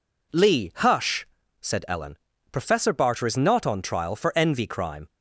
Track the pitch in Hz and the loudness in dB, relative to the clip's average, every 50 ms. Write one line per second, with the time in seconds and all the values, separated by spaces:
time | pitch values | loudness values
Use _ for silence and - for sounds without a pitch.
0 | _ _ _ _ _ _ - 165 196 214 175 127 98 82 _ - - 247 208 131 | _ _ _ _ _ _ 2 4 6 6 4 2 0 -6 _ 2 2 2 2 2
1 | - - - - - _ _ _ _ _ _ _ - - - 98 - - 90 85 | 0 -4 -4 -4 -8 _ _ _ _ _ _ _ -6 -4 -4 -4 -2 -4 -6 -6
2 | 73 71 73 _ _ _ _ _ _ _ - 131 - - 220 233 - 233 160 - | -6 -10 -14 _ _ _ _ _ _ _ -8 -8 0 0 0 2 2 0 2 2
3 | 139 123 117 - 123 117 110 131 135 180 240 233 - 151 107 95 87 - - 87 | 2 0 2 0 -2 -2 0 2 2 2 2 2 0 -2 -2 -2 -4 -4 -4 -4
4 | 85 87 104 - - 165 - 165 160 165 147 120 107 - - - 92 80 73 76 | -2 -4 -6 -2 -4 0 2 2 2 2 2 0 -2 -4 -4 -4 -4 -4 -6 -10
5 | 76 _ _ _ | -16 _ _ _